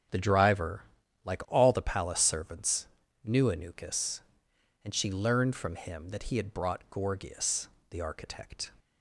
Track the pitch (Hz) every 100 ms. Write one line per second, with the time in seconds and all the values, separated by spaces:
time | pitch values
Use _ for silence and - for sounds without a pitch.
0 | _ 98 101 98 101 95 82 - - _
1 | _ _ - 92 - 147 127 120 - 98
2 | 90 82 - 78 - 82 - - - _
3 | _ _ 110 123 127 82 87 - 85 -
4 | - - _ _ _ _ _ _ 104 -
5 | 104 95 110 123 127 123 87 90 - 80
6 | 85 104 - 120 101 - 90 95 _ 101
7 | 98 95 - - - - - _ _ 85
8 | 80 - - - - - - - _ _